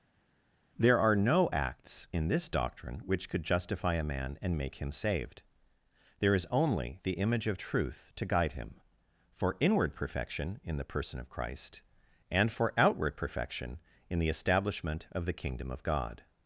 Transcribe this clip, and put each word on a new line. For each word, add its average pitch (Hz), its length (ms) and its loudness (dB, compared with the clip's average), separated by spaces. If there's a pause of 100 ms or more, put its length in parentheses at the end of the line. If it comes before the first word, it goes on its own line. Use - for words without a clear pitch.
(760)
There 117 220 6
are 107 160 6
no 131 380 4
acts - 600 -4
in 80 140 2
this 143 220 0
doctrine 64 560 -2
which 92 240 -2
could 85 160 -4
justify 90 500 0
a 82 80 0
man 67 400 -4
and 87 160 0
make 67 180 -4
him 69 140 -4
saved. 82 520 -4 (760)
There 101 160 6
is 92 160 2
only 110 540 0
the 92 80 0
image 110 340 0
of 101 120 -2
truth - 600 -4
to - 80 -4
guide 87 280 2
him, - 280 -10 (540)
for - 260 0
inward 151 340 2
perfection 73 680 -4
in 78 140 -2
the 69 80 -4
person 69 340 -4
of 62 80 -12
Christ, - 540 -8 (480)
and 107 200 4
for 117 280 0
outward 120 400 2
perfection - 600 -6 (280)
in 85 100 -2
the 80 120 4
establishment 90 840 0
of 87 140 -4
the 87 80 -2
kingdom 65 360 -6
of 64 120 -8
God. 62 400 -2 (240)